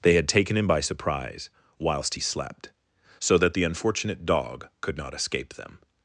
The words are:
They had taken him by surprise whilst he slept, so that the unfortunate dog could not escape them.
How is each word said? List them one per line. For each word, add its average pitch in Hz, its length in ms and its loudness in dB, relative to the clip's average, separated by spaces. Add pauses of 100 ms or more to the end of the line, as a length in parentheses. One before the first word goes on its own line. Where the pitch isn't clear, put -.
They 87 140 6
had 82 120 4
taken 104 300 2
him 104 100 2
by 82 120 4
surprise 65 680 -6 (280)
whilst 78 380 -2
he - 60 -8
slept, - 520 -8 (480)
so 90 200 4
that 87 140 6
the 90 120 2
unfortunate 87 640 -2
dog 65 420 -2 (140)
could 73 160 -4
not 69 160 -10
escape - 400 -6
them. - 260 -18 (240)